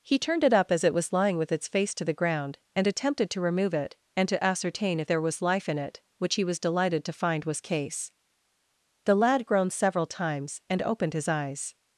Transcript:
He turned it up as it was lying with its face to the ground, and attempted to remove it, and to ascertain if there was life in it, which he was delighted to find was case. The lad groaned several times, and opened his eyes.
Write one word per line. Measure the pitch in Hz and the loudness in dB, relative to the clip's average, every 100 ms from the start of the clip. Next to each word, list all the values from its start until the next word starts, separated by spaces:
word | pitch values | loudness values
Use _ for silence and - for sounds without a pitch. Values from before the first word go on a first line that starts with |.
He | - 269 | 0 -2
turned | - 330 | 0 2
it | 285 | 4
up | 214 180 | 4 4
as | 170 | 2
it | 175 | 2
was | 156 170 | 2 0
lying | 180 202 170 | 0 2 0
with | 160 | -2
its | 160 - | -2 -2
face | 202 202 | -2 -2
to | - | -2
the | 165 | -4
ground, | 151 170 160 139 - _ | 0 0 0 -4 -10 _
and | 190 196 | 0 0
attempted | - 277 294 202 | 0 -2 0 -2
to | 190 | 0
remove | 175 180 196 | 0 0 0
it, | 160 139 - _ | 0 -4 -10 _
and | - 190 | -2 0
to | 190 | 2
ascertain | 190 185 - - 202 165 | 0 0 -4 -2 -2 -2
if | 151 | 0
there | 165 | 0
was | 160 - | 0 0
life | 175 196 - | 0 0 -2
in | 147 | -4
it, | 139 - _ _ | -6 -12 _ _
which | 180 - | -2 0
he | |
was | 180 170 | -2 0
delighted | 170 175 185 160 | 0 0 2 0
to | 160 | -2
find | - 175 160 | -4 -2 -2
was | 156 151 | -2 -6
case. | - 160 139 - - _ _ _ _ _ _ _ _ _ | -4 -4 -4 -8 -10 _ _ _ _ _ _ _ _ _
The | - | 2
lad | 202 233 269 226 | 4 4 2 2
groaned | 202 185 | 2 2
several | - 196 185 160 | 2 0 2 -4
times, | - 170 147 143 - _ | -2 -4 -2 -6 -12 _
and | 185 | -2
opened | - 220 165 | 0 0 0
his | 156 151 | 0 -2
eyes. | 156 143 143 - _ _ | -2 -2 -6 -10 _ _